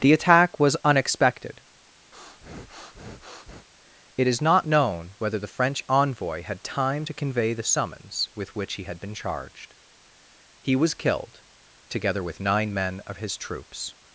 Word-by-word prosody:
The 140 +3 +8
attack 170 +1 +7
was 145 -2 +5
unexpected; 145 -3 +2 2.6
it 130 -1 +3
is 120 -1 +1
not 165 +4 +5
known 115 - +1
whether 110 -1 -2
the 105 0 -7
French 130 +2 -1
envoy 135 -9 +1
had 100 -1 -8
time 140 +3 -2
to 155 - -7
convey 120 -6 -1
the 115 - -6
summons - - -1
with - - -9
which - - -5
he - - -9
had 85 -1 -11
been 105 +2 -10
charged; - - -9 0.9
he 130 - +1
was 155 +4 +3
killed, - - -3 0.5
together 100 -2 -2
with 85 -2 -8
nine 100 +2 +1
men 95 -1 -3
of 100 - -10
his 105 -4 -5
troops. - - -8
125 Hz, 145 wpm, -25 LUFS, 100-145 Hz, 2.6 s, The